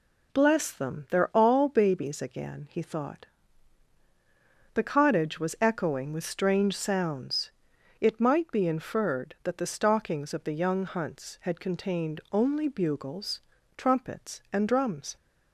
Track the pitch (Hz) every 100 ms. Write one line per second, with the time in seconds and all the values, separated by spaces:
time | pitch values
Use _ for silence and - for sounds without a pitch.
0 | _ _ _ - 294 311 - - 131 151
1 | 139 180 180 226 226 262 285 240 208 185
2 | 135 147 131 143 143 139 147 180 160 160
3 | 143 - - _ _ _ _ _ _ _
4 | _ _ _ _ _ _ _ - 220 285
5 | 294 196 160 - 160 - 226 220 175 135
6 | 139 156 - - 196 196 202 185 - 190
7 | 175 139 131 - - _ _ _ _ _
8 | 220 - 240 311 330 220 175 160 - 220
9 | 202 127 - - 175 - 170 - 214 214
10 | - 156 143 156 - 151 180 190 190 185
11 | 147 147 - - 180 165 190 175 202 175
12 | 160 156 _ 202 262 294 302 226 165 143
13 | 135 175 - - _ _ _ - 262 262
14 | - - - - _ 202 208 254 262 156
15 | - - _ _ _